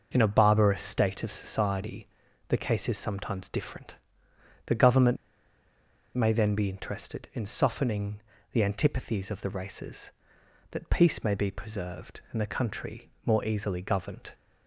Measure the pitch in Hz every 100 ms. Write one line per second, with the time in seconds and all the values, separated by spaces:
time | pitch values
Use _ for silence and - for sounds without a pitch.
0 | _ 131 110 107 104 107 104 95 - -
1 | 98 - 107 - - - 104 98 104 104
2 | - _ _ _ _ 127 - 113 - 107
3 | - 101 - 95 - 101 - - - -
4 | _ _ _ _ - - - 113 127 127
5 | 123 - _ _ _ _ _ _ _ _
6 | _ 123 110 110 104 101 101 92 - 101
7 | - - - 123 101 - 131 - 127 104
8 | 101 104 - _ _ 117 101 - 147 -
9 | - 104 92 98 98 95 92 - 101 -
10 | - _ _ _ _ _ _ - - -
11 | 170 - 110 101 101 - 107 107 90 85
12 | - - _ 110 104 - 113 - - -
13 | - _ - 110 113 104 104 90 98 98
14 | - 92 - - _ _